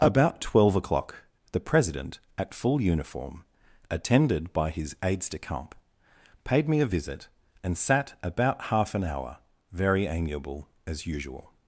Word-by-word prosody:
About - - +5
twelve 105 -3 +6
o'clock 95 - -2 0.3
the - - 0
president, 70 -5 +1 0.2
at - - -5
full 130 +4 +1
uniform, 75 - -2 0.5
attended 120 - +3
by 80 -1 0
his 75 -3 -7
aides 95 +1 0
de - - -7
camp, - - -9 0.7
paid 150 0 +3
me 155 -1 +3
a 150 - +4
visit, 90 - -5 0.4
and 90 -2 -2
sat 135 +7 +2
about 120 +10 0
half 110 -1 +2
an 100 - 0
hour, 70 -7 -6 0.3
very 95 +2 +2
amiable 75 -3 -5 0.2
as 80 -1 -6
usual. 70 -5 -8
90 Hz, 145 wpm, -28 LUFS, 75-105 Hz, 0.7 s, twelve